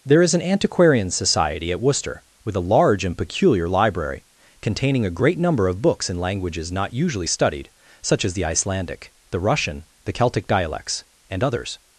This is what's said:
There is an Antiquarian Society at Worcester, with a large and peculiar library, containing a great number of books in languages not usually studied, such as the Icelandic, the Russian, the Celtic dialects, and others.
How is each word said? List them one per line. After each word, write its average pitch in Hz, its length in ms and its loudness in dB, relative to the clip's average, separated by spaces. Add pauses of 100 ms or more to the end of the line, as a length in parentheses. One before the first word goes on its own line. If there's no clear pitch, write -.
There 170 200 6
is 170 100 2
an 175 80 2
Antiquarian 165 720 4
Society 80 600 0
at 90 80 -2
Worcester, 123 440 -2 (200)
with 98 120 -6
a 101 40 0
large 104 460 4
and 87 100 -2
peculiar 92 540 2
library, 90 560 0 (360)
containing 127 440 0
a 92 60 -2
great 123 260 0
number 156 300 2
of 92 140 -2
books 147 280 0
in 87 120 -4
languages 90 500 -4
not 95 220 -4
usually 120 340 -2
studied, 78 460 -2 (320)
such - 200 0
as 92 120 -2
the 92 100 -2
Icelandic, 85 680 -4 (200)
the 92 80 -4
Russian, 90 460 -2 (200)
the - 80 -4
Celtic 120 380 -2
dialects, - 560 -2 (260)
and 95 140 -2
others. 117 340 -6 (200)